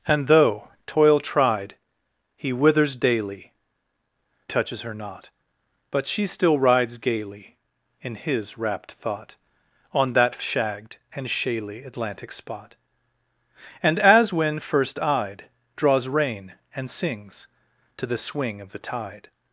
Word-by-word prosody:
And 150 -3 +2
though, 155 0 +5 0.2
toil 150 -1 +5
tried, 110 -11 0 0.6
He 130 -2 -4
withers 150 +1 +4
daily, 105 -6 -2 1.0
Touches 115 -2 -2
her 115 -2 -9
not, 105 -1 -13 0.6
But 140 -1 -2
she 205 -1 +1
still 165 -5 +3
rides 125 -2 +3
gaily 105 -3 -5 0.5
In 120 -3 -8
his 105 0 -4
rapt 110 -3 -5
thought - - -8 0.6
On 135 -2 +1
that 120 0 +3
shagged 105 0 -3 0.2
and 135 -2 -7
shaly 115 0 -3
Atlantic 115 -5 -8
spot, - - -9 1.1
And 155 +5 +3
as 215 +1 +8
when 155 -2 0
first 135 -4 -1
eyed 105 -10 -2 0.3
Draws 135 -3 +2
rein 115 -11 -2 0.2
and 130 -2 -5
sings 105 -4 -3 0.5
to 130 - -5
the 120 -1 -3
swing 115 -6 -2
of 100 -1 -18
the - - -10
tide. - - -9
125 Hz, 125 wpm, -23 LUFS, 110-150 Hz, 1.1 s, as